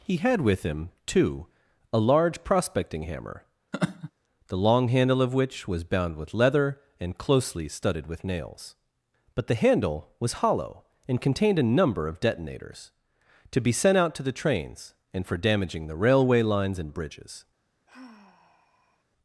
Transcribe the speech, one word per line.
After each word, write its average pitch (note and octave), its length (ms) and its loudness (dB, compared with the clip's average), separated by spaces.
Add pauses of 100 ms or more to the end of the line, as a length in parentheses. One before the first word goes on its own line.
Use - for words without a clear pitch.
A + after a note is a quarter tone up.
He F#3 140 -2
had A3 240 0
with G#2 220 2
him, D#2+ 280 -4 (140)
too, E2 420 0 (460)
a A2+ 60 2
large D#3 440 2
prospecting F#2 600 -2
hammer, B1+ 420 -10 (1040)
the F#2+ 100 -4
long A#2 300 4
handle C3 340 4
of B2+ 120 0
which C3 340 -2
was E2+ 160 -2
bound F2 320 -2
with D2+ 180 -10
leather C#3 460 2 (200)
and F2+ 180 -6
closely B2 500 0
studded D#2+ 380 -4
with D#2+ 180 -10
nails. F2 520 -8 (580)
But - 140 -4
the A#2+ 80 2
handle A2 640 0
was A#2 140 -2
hollow G#2+ 520 -2 (220)
and B2+ 140 -2
contained F#3+ 360 2
a A#2+ 160 2
number A2+ 340 2
of D#2+ 120 -8
detonators, - 720 -6 (600)
to C3+ 80 0
be A#2+ 120 0
sent F#3+ 260 4
out E3+ 180 2
to - 60 -10
the C3 100 -2
trains E2+ 600 -4 (180)
and F#2 140 -6
for F#2 120 -4
damaging F2+ 500 0
the D#2 80 -10
railway B2 460 4
lines G2 360 0
and D2+ 160 -8
bridges. - 520 -12 (1800)